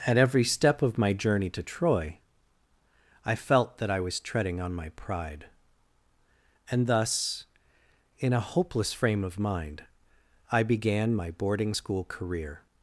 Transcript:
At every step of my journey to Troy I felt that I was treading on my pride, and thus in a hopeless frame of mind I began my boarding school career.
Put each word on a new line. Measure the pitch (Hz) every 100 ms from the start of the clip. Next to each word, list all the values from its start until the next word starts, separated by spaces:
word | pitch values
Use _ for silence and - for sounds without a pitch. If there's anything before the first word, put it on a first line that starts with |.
| -
At | 120
every | 131 131
step | 120 - 147 147
of | 131 113
my | 101
journey | 98 110 104 92
to | -
Troy | 85 - 170 104 78 80 _ _ _ _ _ _ _ _ _ _
I | -
felt | 113 - 135 117 -
that | 104
I | 95
was | 90 -
treading | - 117 95 87
on | 90
my | 87 80
pride, | - - 90 80 76 - _ _ _ _ _ _ _ _ _ _ _ -
and | 123 120
thus | 113 113 - - - - _ _ _ _ _ _ _
in | 127
a | 123
hopeless | 98 175 180 117 104
frame | - 117 104
of | 95 90
mind | 104 92 76 76 - _ _ _ _ _ _
I | 117
began | 113 113 110 104 110
my | 110 85
boarding | 82 98 104 107
school | 107 - 95
career. | 90 - 90 87 76 76 _ _